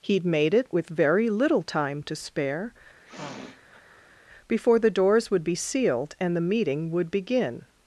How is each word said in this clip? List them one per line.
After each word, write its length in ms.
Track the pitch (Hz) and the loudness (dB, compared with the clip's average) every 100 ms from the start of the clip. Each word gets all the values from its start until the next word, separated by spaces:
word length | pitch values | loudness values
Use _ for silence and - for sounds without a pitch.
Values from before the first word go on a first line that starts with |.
He'd 220 | - 196 | 0 0
made 300 | 175 156 156 | 2 2 4
it 100 | 208 262 | 2 2
with 160 | 175 - | -4 -2
very 400 | 160 151 185 233 | 2 4 4 2
little 320 | 208 294 269 | 0 2 0
time 400 | 156 165 143 143 | 0 -4 -2 -6
to 120 | - | -10
spare, 580 | 156 - - 139 147 233 _ - - - - 143 - 123 - _ - - - _ - - - - | -12 -8 -4 -4 -4 -8 _ -20 -20 -20 -14 -12 -12 -16 -20 _ -20 -20 -20 _ -20 -20 -20 -4
before 320 | 226 254 226 | 0 4 4
the 100 | 220 | 4
doors 400 | 190 190 220 226 | 4 4 4 2
would 140 | 190 | -2
be 100 | 160 | 0
sealed 640 | 175 - 269 226 123 147 - | -4 -4 0 0 0 -4 -4
and 180 | 180 170 | -2 -2
the 120 | 170 | 0
meeting 420 | 226 170 143 165 | 0 0 -2 -2
would 220 | 170 170 | -4 -2
begin. 500 | 202 190 254 151 120 - _ | -4 -2 -2 -2 -6 -16 _